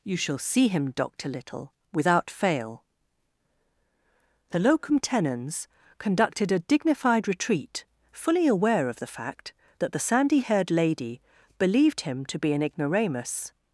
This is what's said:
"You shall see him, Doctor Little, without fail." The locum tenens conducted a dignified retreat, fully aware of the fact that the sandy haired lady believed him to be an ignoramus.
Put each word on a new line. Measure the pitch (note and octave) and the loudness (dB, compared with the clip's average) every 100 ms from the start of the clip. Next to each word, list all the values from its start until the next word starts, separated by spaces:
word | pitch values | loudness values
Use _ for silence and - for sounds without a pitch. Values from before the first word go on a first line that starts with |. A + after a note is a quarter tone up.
"You | G3+ F3+ | -4 -4
shall | - C#3 | -4 -4
see | - B3 B3+ | -2 2 2
him, | F3 C#3 | 2 -2
Doctor | C3 B2+ - D3 | -4 -6 -6 -8
Little, | C3 - - C#3 _ _ | -8 -10 -14 -14 _ _
without | E3 E3 F3 - | 0 4 2 0
fail." | - G3 C#3+ A2 A#2 _ _ _ _ _ _ _ _ _ _ _ _ _ _ _ _ _ | -2 0 0 -4 -12 _ _ _ _ _ _ _ _ _ _ _ _ _ _ _ _ _
The | E3+ | 0
locum | G#3+ D#4 - - | 2 2 2 0
tenens | - B3 D#3 B2 C3 - - _ _ _ | 2 0 0 -2 -6 -10 -12 _ _ _
conducted | A3 F#3 A3 - G3 | -2 2 2 0 0
a | F#3+ | 0
dignified | - D4 D#4+ C#4+ C4 A3+ G3+ | 2 2 2 2 2 2 0
retreat, | F3+ - F3+ - - - _ _ | -4 0 -2 -2 -14 -16 _ _
fully | - - E4+ D#4+ | -6 0 2 2
aware | F#3+ G#3+ G#3+ B2+ | 4 2 2 0
of | A#2 | -4
the | B2 | -10
fact | - A#2+ - - _ _ _ | -8 -10 -10 -20 _ _ _
that | E3+ | -4
the | D3+ | -2
sandy | - A#3+ C#4+ D4+ | 2 2 4 2
haired | A#3+ G#3 F3+ | 2 0 2
lady | E3 E3 D#3 A#2 A#2+ _ _ _ _ | 2 2 0 -6 -10 _ _ _ _
believed | F#3+ A#3 D#4 - | 2 4 4 2
him | D#3+ B2+ C3+ | -6 -6 -6
to | D#3 | -4
be | D#3 | 0
an | D3 | 0
ignoramus. | D3 - C#3+ F#3+ G#3+ B2+ A#2+ - - _ _ | -2 -2 -2 0 0 -4 -6 -10 -12 _ _